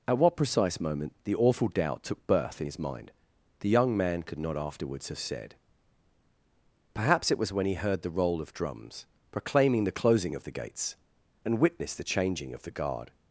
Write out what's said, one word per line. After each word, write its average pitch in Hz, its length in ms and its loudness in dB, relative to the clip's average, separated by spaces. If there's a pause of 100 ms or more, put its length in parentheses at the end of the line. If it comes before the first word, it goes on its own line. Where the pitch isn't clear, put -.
At 123 100 4
what 165 200 4
precise 107 420 2
moment 78 360 -2 (100)
the 101 100 0
awful 120 320 4
doubt 80 360 -2
took - 240 -8
birth 85 320 2
in 73 80 -4
his 73 140 -8
mind 64 320 -8 (500)
the 104 80 0
young 120 280 4
man 87 260 0
could - 160 -8
not 78 180 -2
afterwards 73 520 -6
have 71 100 -8
said. - 380 -8 (1400)
Perhaps 139 340 2
it 135 100 2
was 101 140 -2
when 98 140 0
he 95 80 0
heard 98 280 -2
the 92 80 -4
roll 87 300 0
of 73 120 -10
drums 55 540 -8 (260)
proclaiming 131 520 2
the 95 140 -2
closing 95 360 4
of 65 100 -10
the 71 60 -10
gates, - 460 -10 (480)
and 113 140 0
witnessed 156 380 0
the 73 60 -10
changing 85 500 -2
of 62 100 -12
the 82 80 -12
guard. 65 400 -6 (200)